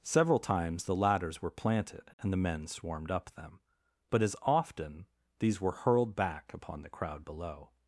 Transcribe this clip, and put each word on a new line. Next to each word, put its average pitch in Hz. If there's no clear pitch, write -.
Several 165
times 85
the 95
ladders 92
were 85
planted -
and 95
the 95
men 82
swarmed 80
up 92
them, 80
but 113
as 101
often 85
these 107
were 92
hurled 120
back 85
upon 78
the 76
crowd 78
below. 78